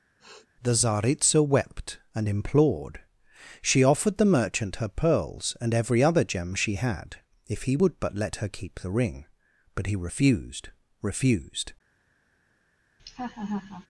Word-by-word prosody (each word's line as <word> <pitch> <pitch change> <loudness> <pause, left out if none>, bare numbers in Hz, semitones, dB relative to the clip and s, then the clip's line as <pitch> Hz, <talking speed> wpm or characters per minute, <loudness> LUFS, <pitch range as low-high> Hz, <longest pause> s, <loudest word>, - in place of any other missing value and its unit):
The 120 -1 +1
Tsaritsa 120 +7 +4
wept 140 -3 -1
and 110 -2 -3
implored. 135 +8 +1 0.6
She 135 - +5
offered 185 +10 +3
the 220 - +4
merchant 120 - +1
her 110 - -4
pearls 155 +9 -1
and 115 -1 -2
every 115 +2 +2
other 165 +2 +5
gem 90 -1 -6
she 105 +1 0
had 120 -4 -5 0.3
if 105 - -7
he 130 +1 0
would 190 +5 +2
but - - -5
let 105 +1 -4
her 105 - -5
keep 100 -2 -13
the 90 - -9
ring, 100 - -2 0.5
but 100 - -5
he 100 +1 -2
refused 90 - 0 0.3
refused. 115 +3 -1
115 Hz, 130 wpm, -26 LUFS, 100-140 Hz, 0.6 s, She